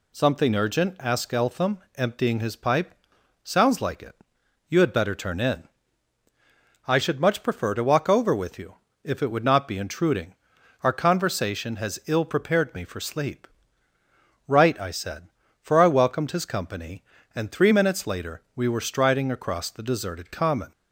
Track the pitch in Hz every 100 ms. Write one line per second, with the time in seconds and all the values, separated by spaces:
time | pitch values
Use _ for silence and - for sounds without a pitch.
0 | _ - 147 139 139 104 107 156 185 185
1 | 127 120 - 120 120 - 185 202 _ -
2 | 123 117 123 113 113 - 120 131 185 _
3 | _ _ _ _ - 175 254 233 95 78
4 | - _ _ _ _ _ _ 170 165 113
5 | 101 95 98 87 127 90 - _ _ _
6 | _ _ _ _ _ _ _ _ - 131
7 | - 139 180 202 - - 107 104 120 -
8 | - 208 220 117 90 - 85 - _ _
9 | 156 131 135 113 120 135 135 98 101 -
10 | 165 107 82 _ _ _ _ _ 127 -
11 | 170 185 185 - 104 101 117 107 107 -
12 | - 160 160 - - 165 143 92 87 95
13 | - 151 139 - - _ _ _ _ _
14 | _ _ _ _ - 143 165 - 95 -
15 | 92 80 87 _ _ _ - 156 175 135
16 | 127 - 151 175 - 104 85 98 80 95
17 | _ _ _ 120 110 - 196 208 196 185
18 | - 92 82 80 _ - 123 117 - -
19 | 131 131 135 123 - 87 - - 113 120
20 | 98 82 87 - 165 131 82 _ _